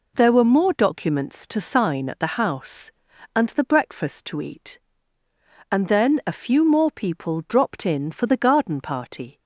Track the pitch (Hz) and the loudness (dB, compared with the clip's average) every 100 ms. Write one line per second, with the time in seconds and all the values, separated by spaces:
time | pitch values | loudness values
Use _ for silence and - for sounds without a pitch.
0 | _ - 240 240 233 269 370 - 208 170 | _ 2 4 6 6 4 4 2 0 0
1 | 180 147 139 - - 214 - 254 202 135 | -2 -2 -4 -10 -8 -8 0 0 0 -2
2 | 131 - 160 - 214 135 - - - _ | -6 -6 -6 -2 -2 -4 -8 -14 -16 _
3 | _ _ - - 233 - 269 302 - - | _ _ -6 -2 0 -2 0 0 0 -8
4 | 147 - - 151 147 147 - - _ _ | -8 -8 -10 -8 -8 -12 -16 -16 _ _
5 | _ _ _ _ _ _ - 196 190 208 | _ _ _ _ _ _ -2 -2 2 4
6 | 247 302 - - - 269 320 302 320 - | 4 2 -2 -8 0 2 4 4 2 0
7 | 190 160 - 160 160 233 - - 196 147 | -6 -4 -4 -6 0 0 0 -2 -4 -2
8 | 147 - 233 262 240 294 - 147 - 135 | -4 -4 -2 0 2 2 0 -6 -6 -8
9 | 117 - 123 _ | -8 -12 -14 _